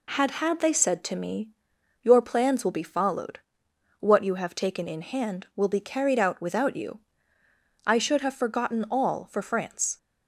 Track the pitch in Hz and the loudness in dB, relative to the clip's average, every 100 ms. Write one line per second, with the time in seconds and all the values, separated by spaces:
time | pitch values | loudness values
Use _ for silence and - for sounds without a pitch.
0 | - - 277 - 320 330 320 294 - 175 | -6 -2 0 0 -2 2 0 2 0 0
1 | - 180 180 196 220 _ _ _ _ _ | -4 -8 -6 -6 -8 _ _ _ _ _
2 | 233 247 233 233 254 247 190 170 165 175 | 6 6 6 0 2 0 -2 -4 -4 0
3 | 196 170 - - _ _ _ _ _ _ | 0 -2 -8 -14 _ _ _ _ _ _
4 | 202 208 196 185 175 - 190 185 170 160 | 6 6 4 -4 -6 -4 -4 -4 -8 -10
5 | 165 269 214 185 - - 202 202 - 262 | -8 -6 -6 -6 -10 -2 0 0 -4 -2
6 | 277 247 190 - 175 202 277 - - 208 | 0 2 2 0 -4 -2 -2 -4 -10 -12
7 | _ _ _ _ _ _ _ _ - 233 | _ _ _ _ _ _ _ _ 0 0
8 | - 294 269 - 240 240 240 226 220 247 | 2 0 -2 -4 -4 -2 -2 -4 -2 0
9 | 220 151 - 208 - 233 - - - - | 0 -2 -6 -8 -4 -6 -6 -6 -6 -6
10 | _ _ | _ _